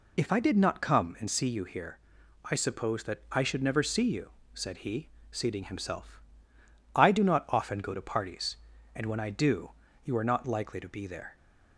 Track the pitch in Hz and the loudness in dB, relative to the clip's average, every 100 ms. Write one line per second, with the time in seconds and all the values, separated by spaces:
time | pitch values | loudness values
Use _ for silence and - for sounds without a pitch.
0 | _ - 147 208 262 208 190 - - 135 | _ -2 2 2 4 6 6 2 4 4
1 | 85 - 104 - 131 113 90 92 82 - | 4 -6 -4 -2 0 -2 -4 -6 -8 -14
2 | - - - - - 143 - 120 117 113 | -20 -20 -20 -18 -4 -2 -2 -2 -2 -2
3 | - 107 - 135 131 131 135 143 143 - | -4 -8 -2 -2 0 0 2 2 2 0
4 | 240 107 82 - - - - 90 101 117 | 0 -2 -6 -20 -20 -10 -10 -8 -6 -6
5 | 160 - - - 120 104 95 92 - 90 | -8 -20 -14 -4 -2 -2 -6 -8 -6 -8
6 | - - - - - - - - - - | -10 -20 -20 -20 -20 -20 -20 -20 -4 6
7 | 160 208 196 160 - 117 - 101 98 98 | 6 6 4 2 2 0 0 -6 -6 -8
8 | - 113 95 87 - - - - - - | -4 -4 -4 -6 -8 -8 -18 -20 -16 -8
9 | 110 110 107 101 147 95 78 - - - | -4 -4 -4 2 2 2 -4 -18 -20 -14
10 | - 120 113 123 131 110 104 95 90 104 | -4 0 2 0 0 -2 -4 -8 -8 -10
11 | 95 87 - - _ _ _ | -10 -10 -12 -18 _ _ _